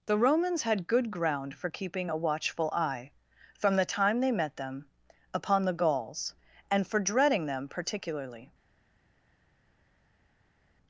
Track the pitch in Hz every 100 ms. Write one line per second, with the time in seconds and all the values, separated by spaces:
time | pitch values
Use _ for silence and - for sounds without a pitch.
0 | - 214 247 320 359 349 233 214 170 240
1 | 233 185 165 143 139 - 175 - 185 190
2 | 180 160 165 151 - - 156 170 156 127
3 | 127 _ _ _ - _ 202 190 180 -
4 | 196 233 262 214 151 - 135 135 147 _
5 | _ _ _ 185 - 196 185 170 170 139
6 | 110 - - - _ - _ 202 190 214
7 | 180 226 285 220 151 135 139 - 170 202
8 | 175 151 135 117 127 _ _ _ _ _
9 | _ _ _ _ _ _ _ _ _ _
10 | _ _ _ _ _ _ _ _